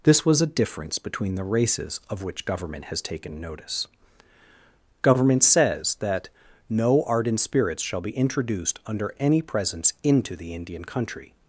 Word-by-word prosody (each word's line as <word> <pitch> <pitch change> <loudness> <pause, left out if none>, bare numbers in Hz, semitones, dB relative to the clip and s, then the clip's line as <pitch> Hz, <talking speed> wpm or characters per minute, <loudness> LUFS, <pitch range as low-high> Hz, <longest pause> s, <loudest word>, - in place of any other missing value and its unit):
This 155 +1 +6
was 160 -1 +5
a 165 - +3
difference 100 - -2
between 95 -2 -5
the 95 - -5
races 115 +4 0
of 100 -2 -7
which 90 - -8
government 90 -6 -7
has - - -4
taken 75 0 -9
notice. 80 -2 -6 1.1
Government 130 0 +5
says - - +6
that - - -4 0.4
"no 120 +7 +3
ardent 115 -1 0
spirits 110 - 0
shall - - -4
be 105 - -6
introduced 120 - -2
under 105 -2 -5
any 150 +3 +3
presence 95 - +1
into 135 -11 +2
the 85 0 -12
Indian 85 0 -11
country." - - -7
110 Hz, 150 wpm, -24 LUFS, 90-130 Hz, 1.1 s, This